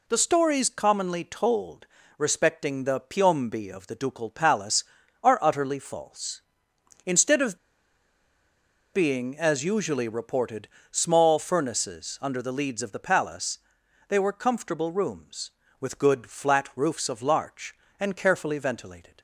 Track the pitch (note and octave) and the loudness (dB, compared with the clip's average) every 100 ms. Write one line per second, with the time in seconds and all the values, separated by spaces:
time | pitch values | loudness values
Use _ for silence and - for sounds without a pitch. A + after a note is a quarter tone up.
0 | _ A3+ - E4+ E4 C#4 A#3+ - G#3 G#3 | _ 0 4 4 4 2 -2 0 2 2
1 | F#3 F3 E3 - A3 A3+ F3 C#3+ - _ | 0 -6 -8 -2 0 0 -4 -16 -20 _
2 | _ _ D3 - D#3+ - D3 C3+ C3 C3 | _ _ -2 2 2 2 -6 -2 -2 -2
3 | _ G3 F#3+ D#3 A#2+ A2+ G2 - - - | _ 2 4 4 -2 -6 -8 -12 -12 -6
4 | C3+ - A2 - D#3+ B2 G2+ - - _ | -6 -4 -10 2 4 4 0 -2 -4 _
5 | _ _ A#3+ C4 D#3 C#3 C3+ C#3 - F#2+ | _ _ 4 6 2 2 -4 -6 -8 -12
6 | - - - - _ _ _ _ _ - | -12 -12 -12 -12 _ _ _ _ _ -14
7 | - F3+ - D4 C4 F3 _ _ _ _ | -2 0 4 2 2 -4 _ _ _ _
8 | _ _ _ _ _ _ _ _ _ G3 | _ _ _ _ _ _ _ _ _ 0
9 | D#3 C3 B2 D3 D#3+ C#3+ D#3 G#3+ D#3 C3+ | 0 0 -4 -2 0 0 0 -2 0 -2
10 | A#2 A2+ - C3+ A2+ G#2+ G#2 _ _ - | -2 -4 -2 -2 -2 -6 -12 _ _ -4
11 | E3+ E3 E3 D3+ - F3+ C3+ G#2+ G#2 E2 | 4 6 6 4 2 -2 0 -4 -6 -8
12 | - - C#3 B2+ B2 B2+ C#3+ A2+ A#2 - | -14 -8 -6 -6 -6 -4 -6 -6 -8 -10
13 | - F#3 G2+ F2 - - _ _ _ _ | 0 0 0 -6 -8 -10 _ _ _ _
14 | _ G3+ G3 G3 B3+ A#3+ - D#3 E3 F3+ | _ 0 0 -2 -2 -2 -6 -4 -2 -2
15 | E3+ F2+ D2+ - - _ _ _ B2+ - | -4 -6 -14 -14 -14 _ _ _ -10 2
16 | C#3+ C3 - - - C#3 - - D#3 - | 2 2 -4 -4 2 2 0 -2 -2 -2
17 | - A2+ C3 D3+ D#2 - - _ _ _ | -6 -4 0 0 -2 -14 -16 _ _ _
18 | G3+ F#3 F#3+ F3+ D#3 D3 C3+ A#2 F#2+ F2 | -6 0 2 2 -2 -4 -4 -6 -12 -18
19 | - _ | -20 _